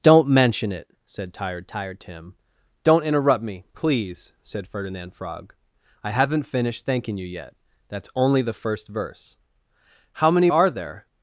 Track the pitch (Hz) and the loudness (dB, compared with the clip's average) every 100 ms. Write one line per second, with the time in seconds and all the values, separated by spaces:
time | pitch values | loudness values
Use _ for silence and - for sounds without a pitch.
0 | 156 160 139 131 127 - 110 90 - _ | 10 8 8 4 4 0 -6 -8 -12 _
1 | _ - 92 - 95 90 - 107 98 95 | _ -12 -12 -8 -8 -8 -10 -10 -10 -12
2 | - 85 85 - _ _ _ _ 160 160 | -16 -16 -18 -20 _ _ _ _ 2 2
3 | 156 147 139 117 110 95 _ - 160 131 | 2 0 2 0 -2 -10 _ -4 -2 -2
4 | 98 87 - _ - 104 92 101 98 92 | -4 -10 -18 _ -12 -12 -10 -10 -8 -10
5 | 90 _ 90 82 98 _ _ _ _ _ | -12 _ -12 -12 -16 _ _ _ _ _
6 | 104 110 139 151 - 127 120 117 - 127 | -6 0 0 0 -2 -2 -2 -4 -4 -4
7 | 117 98 92 87 65 _ _ _ _ 101 | -4 -8 -8 -12 -14 _ _ _ _ -14
8 | - 131 135 135 117 110 113 107 - 107 | -8 0 2 2 0 -4 -6 -6 -6 -8
9 | 87 - - - _ _ _ _ _ _ | -8 -12 -20 -20 _ _ _ _ _ _
10 | _ - 160 175 175 160 185 110 80 101 | _ 0 2 4 4 4 2 0 -10 -14
11 | _ _ | _ _